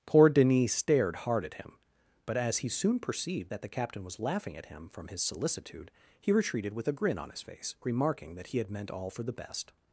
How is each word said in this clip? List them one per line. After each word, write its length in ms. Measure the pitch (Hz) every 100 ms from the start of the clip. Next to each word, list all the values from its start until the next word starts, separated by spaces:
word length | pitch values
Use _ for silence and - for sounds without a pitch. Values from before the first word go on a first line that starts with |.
Poor 240 | - 156 156
Denis 440 | 143 131 127 120
stared 420 | - - 143 95 80
hard 280 | - 117
at 100 | 80
him; 220 | - - - _ _ _ _
but 120 | - 120
as 220 | 120 -
he 100 | 117
soon 300 | - 196 240
perceived 520 | - 110 - 175 90
that 120 | 104
the 80 | 104
Captain 340 | - 120 104
was 160 | 92 -
laughing 380 | 117 196 - 76
at 100 | -
him 220 | 73 82
from 200 | - 82
his 140 | -
solicitude, 680 | - 82 151 - - 78 76 _ _ _
he 120 | -
retreated 400 | 208 208 120 101
with 140 | 107 131
a 40 |
grin 260 | 143 202 95
on 120 | 71
his 120 | -
face, 320 | - - - -
remarking 520 | 127 120 151 - 76
that 140 | 87 -
he 100 | 127
had 120 | 104
meant 200 | 101 104
all 200 | 92 92
for 120 | -
the 100 | 117
best. 400 | 110 - - - _ _